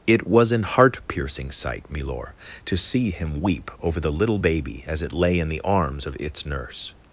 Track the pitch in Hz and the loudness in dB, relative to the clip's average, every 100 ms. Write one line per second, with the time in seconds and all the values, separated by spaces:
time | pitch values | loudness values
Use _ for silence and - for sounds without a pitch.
0 | - 113 92 113 117 117 101 - 131 - | 4 2 6 4 6 2 0 6 6 6
1 | - 85 69 - 67 - 65 55 - 76 | -8 -6 -4 -6 -4 -2 -2 -6 -8 -8
2 | 67 62 - - - - - 92 - 127 | -6 -8 -10 -16 -18 -14 -2 2 4 4
3 | 117 85 78 73 95 78 - - 85 78 | 0 -2 -4 0 0 0 -4 -6 -4 -2
4 | 78 76 110 104 85 80 67 55 - 78 | -2 0 0 2 2 0 -4 -10 -6 -6
5 | 82 80 87 90 78 80 - 98 73 69 | -4 0 2 2 0 -4 0 0 0 -4
6 | 76 69 73 - 76 69 60 - - - | -8 -6 -8 -6 -6 -6 -8 -10 -12 -14
7 | - | -20